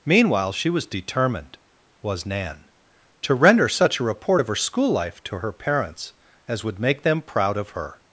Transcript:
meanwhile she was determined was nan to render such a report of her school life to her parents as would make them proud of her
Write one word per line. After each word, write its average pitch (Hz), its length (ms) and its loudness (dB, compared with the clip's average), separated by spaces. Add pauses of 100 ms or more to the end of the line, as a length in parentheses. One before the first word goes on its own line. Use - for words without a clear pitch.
meanwhile 139 480 4
she - 160 -4
was 170 160 -2
determined 104 720 -4 (440)
was 95 240 -6
nan 92 440 -8 (520)
to - 140 0
render 160 340 6
such - 300 0
a 131 40 -4
report 139 380 0
of 120 80 0
her 107 80 -2
school 254 360 -2
life 87 340 -4
to 95 140 -8
her 107 120 -6
parents 120 640 -4 (340)
as 110 160 -6
would 104 160 -6
make 131 240 0
them 160 180 2
proud 101 360 0
of 104 140 -6
her 76 300 -10 (120)